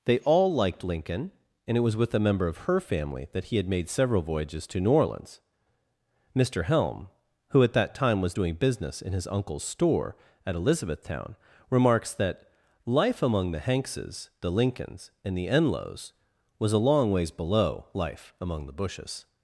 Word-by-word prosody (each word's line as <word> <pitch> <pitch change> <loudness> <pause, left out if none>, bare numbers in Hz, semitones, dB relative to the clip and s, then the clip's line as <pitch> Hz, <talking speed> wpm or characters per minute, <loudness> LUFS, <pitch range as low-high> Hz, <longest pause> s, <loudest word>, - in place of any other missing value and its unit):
They 120 0 +4
all 185 +5 +5
liked 95 - 0
Lincoln, 90 - -5 0.4
and 115 -1 +1
it - - +4
was 115 -2 +2
with 120 +1 0
a - - +4
member 100 -4 +2
of 80 - -6
her 185 +1 +2
family 70 - -5
that 95 - -4
he 120 - -1
had 95 -2 -1
made 90 -3 -1
several 120 -8 +2
voyages 75 0 -5
to - - -4
New - - +3
Orleans. - - +2 0.9
Mister 130 -2 +1
Helm, 145 -10 0 0.4
who 135 - +7
at 120 - +5
that - - +2
time 115 -8 +2
was 90 -1 -1
doing 90 -4 -1
business 90 - -1
in 95 - -8
his 90 -3 -4
uncle's 100 -6 -4
store - - 0 0.3
at 95 -2 -3
Elizabethtown, 130 - -2 0.3
remarks 125 -3 +4
that - - -3 0.4
"life 155 - +2
among 100 - +2
the 80 - -5
Hankses, 130 +1 -3
the 90 - -3
Lincolns, 125 +4 -2
and 95 -2 -4
the 90 0 -4
Enlows 145 +2 0 0.5
was 110 -1 +1
a 110 - +5
long 135 -1 +4
ways 85 -4 0
below 95 +6 0
life - - -6
among 85 -6 -6
the 70 - -16
Bushes." - - -7
105 Hz, 175 wpm, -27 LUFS, 85-130 Hz, 0.9 s, who